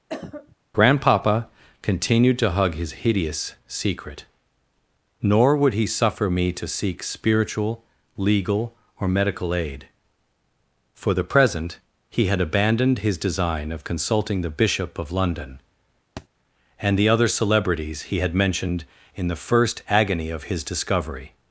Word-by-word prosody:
Grandpapa 115 -2 +4 0.3
continued 115 +7 +3
to 115 -4 +3
hug 95 -1 +1
his 80 0 -6
hideous 95 -9 -2
secret, - - -5 1.0
nor 115 +8 +5
would 140 -2 +4
he 110 +1 0
suffer 105 -2 0
me 90 0 +1
to 90 - -8
seek 95 -4 -3
spiritual, 110 +1 -1 0.3
legal, 105 +3 0 0.2
or 95 - -2
medical 95 -2 0
aid. 70 -6 -4 1.1
For 100 - -1
the 90 0 0
present 90 - +2 0.3
he - - +1
had 95 -1 +1
abandoned 110 +9 +2
his 100 -3 -1
design 85 -4 -2
of 80 -2 -9
consulting 100 +4 -1
the 80 -3 -6
Bishop - - 0
of 85 +1 -7
London, 85 -8 -3 1.2
and 100 -1 +1
the 105 +2 +4
other 115 +1 +5
celebrities 90 -9 0
he - - -3
had 90 -2 -1
mentioned 90 -3 0 0.3
in 90 - -4
the 85 -3 -5
first 120 -1 +2
agony 100 -6 +2
of 80 -3 -7
his - - -4
discovery. - - -3
100 Hz, 130 wpm, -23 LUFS, 85-110 Hz, 1.2 s, nor